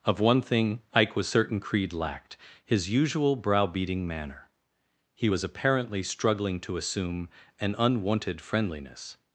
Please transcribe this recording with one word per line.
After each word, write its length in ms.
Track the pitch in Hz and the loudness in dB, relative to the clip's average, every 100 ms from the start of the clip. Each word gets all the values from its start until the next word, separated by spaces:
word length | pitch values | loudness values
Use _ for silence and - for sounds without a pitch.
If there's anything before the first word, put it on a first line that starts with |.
Of 160 | - 92 | 0 4
one 220 | 110 127 | 4 4
thing 400 | - 120 110 113 _ | 4 2 2 -2 _
Ike 220 | 117 107 | 4 4
was 140 | - 95 | 0 2
certain 320 | 117 107 104 | 2 2 -2
Creed 320 | - 107 95 | 0 0 0
lacked 460 | 85 76 67 _ - - - | -2 -4 -6 _ -20 -20 -20
his 240 | _ 110 87 | _ 0 2
usual 460 | 117 151 156 143 | 0 0 2 0
browbeating 720 | 135 104 101 101 92 92 92 90 | 2 2 2 2 0 -2 -2 -4
manner. 420 | 80 73 69 - _ _ _ _ _ _ | -6 -8 -12 -20 _ _ _ _ _ _
He 140 | _ 110 | _ 0
was 160 | 92 | 0
apparently 600 | 92 - 135 131 120 101 | -2 -2 0 0 -2 -6
struggling 580 | 92 - 113 104 101 92 | -6 0 0 2 -2 -4
to 160 | - 87 | -4 -6
assume 540 | - 101 90 87 87 - - _ | -4 -4 -4 -4 -8 -14 -20 _
an 140 | 101 101 | -4 0
unwonted 640 | 117 123 95 110 - 80 | 2 2 0 0 -2 -8
friendliness. 760 | - 110 101 76 67 - - - _ | -2 -2 0 -4 -10 -16 -18 -20 _